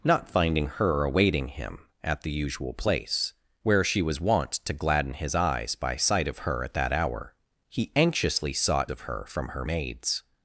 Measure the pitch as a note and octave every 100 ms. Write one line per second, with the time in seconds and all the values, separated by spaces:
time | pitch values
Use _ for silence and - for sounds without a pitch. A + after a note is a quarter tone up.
0 | D#3+ E3 - F#2 E2 D#2 D2 - G2+ D2
1 | C#2+ D2 G2+ D2+ C2 - G#1 G1+ _ _
2 | - D2+ D#2 D2 C#2+ - C2 B1 A2 D#2
3 | - - - _ _ _ A2 G2+ F#2 G#2
4 | D#2+ C#2+ F2+ G#2 C2+ - - D2 D#2 D2+
5 | C#2 C2 D2 E2+ F2 B1 A#1 - C2 B1+
6 | - G2+ D2 - - B1 B1 D2+ B1+ D2
7 | D#2 A1+ - _ _ _ _ - - C#3
8 | E3+ - D#2+ - D2 C#2 - C#2+ C2+ C2
9 | - G#1+ G1+ - B1+ C2+ C2+ E2 C2+ A1
10 | - - _ _